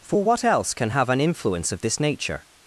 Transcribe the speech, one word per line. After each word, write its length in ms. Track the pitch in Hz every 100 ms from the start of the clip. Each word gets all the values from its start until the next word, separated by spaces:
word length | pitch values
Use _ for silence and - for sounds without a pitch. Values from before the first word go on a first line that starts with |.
For 240 | - 208
what 220 | 202 240
else 280 | 240 151 95
can 180 | - 127
have 200 | 139 123
an 100 | 131
influence 520 | 156 170 113 87 82
of 100 | 92
this 180 | 113 -
nature? 480 | 151 139 - 73 - _